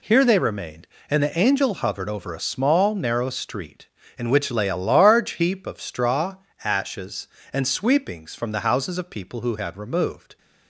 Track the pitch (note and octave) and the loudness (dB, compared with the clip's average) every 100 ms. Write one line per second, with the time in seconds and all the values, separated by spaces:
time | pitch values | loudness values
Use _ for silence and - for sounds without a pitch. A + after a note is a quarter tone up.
0 | - A#3 B3 G3+ B2+ G#2 E2 D#2+ - - | 4 4 6 4 2 -2 -8 -10 -20 -20
1 | - D3 D3 D#3+ A3+ C#4 C4+ F#3+ A2+ G2 | -2 0 2 4 4 4 2 2 -2 -2
2 | F#2+ G#2 G#2 E2 - - C3+ E3+ G3+ G#3 | -4 -4 -6 -8 -8 -2 2 2 2 0
3 | B2+ A#2+ B2+ - - G#2+ D#2+ - - _ | -2 0 -2 -6 -8 -8 -8 -14 -20 _
4 | - - A#2 C3+ - A#2 G2+ F2+ F#2+ C3+ | -20 -8 2 2 2 -2 0 -2 2 6
5 | G3+ A#3 G3 - E3+ F#3+ G#2 F#2 - - | 6 6 0 -2 -2 -2 -8 -10 -10 -2
6 | A#2+ C3+ F3+ F#3+ _ _ G#2+ G2+ - - | 0 0 -2 -8 _ _ -2 -2 -4 -10
7 | F#2+ - - - - C3+ C3 - G#3+ C#4 | -10 -12 -14 -20 -6 -4 -2 -2 2 2
8 | C#4 E2+ D#2+ - A2+ G#2 A2 B2+ C3+ F3 | 0 -12 -12 -8 -4 -2 0 0 -2 -8
9 | F3 G#2+ F2+ A#2+ A#2+ G#2+ F#2 E2 G#2 E3 | -6 -10 -8 -4 -4 -4 -6 -8 -6 -2
10 | C3+ D2 _ - _ _ | -2 -4 _ -20 _ _